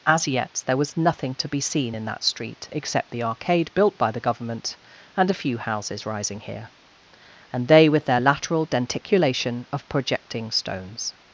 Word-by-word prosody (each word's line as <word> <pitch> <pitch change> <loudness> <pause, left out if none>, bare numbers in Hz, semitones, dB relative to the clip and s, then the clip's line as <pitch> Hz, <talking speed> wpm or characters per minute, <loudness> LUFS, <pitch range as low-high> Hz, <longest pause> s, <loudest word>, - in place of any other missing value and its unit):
As 160 +1 +5
yet 130 -4 -2
there 130 0 +1
was 145 +3 -2
nothing 160 -6 0
to - - -2
be 140 -1 -3
seen 135 -5 -1
in 110 0 -7
that 110 - -7
street - - -2
except - - -3
the 120 -1 -5
arcade 165 +9 0
built 200 +2 +4
by 110 - +2
the 120 - -7
Government 115 -1 -4 0.4
and 185 0 +4
a 195 - +2
few 135 -8 -3
houses 105 -2 -5
rising 105 -1 -4
here - - -12 0.8
and 125 0 -3
they 155 0 +10
with 150 -1 +3
their 125 -2 +4
lateral 140 +5 +2
denticulation 125 - 0
of 145 0 -6
projecting 120 -4 -3
stones. 95 0 -3
125 Hz, 175 wpm, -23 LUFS, 115-155 Hz, 0.8 s, they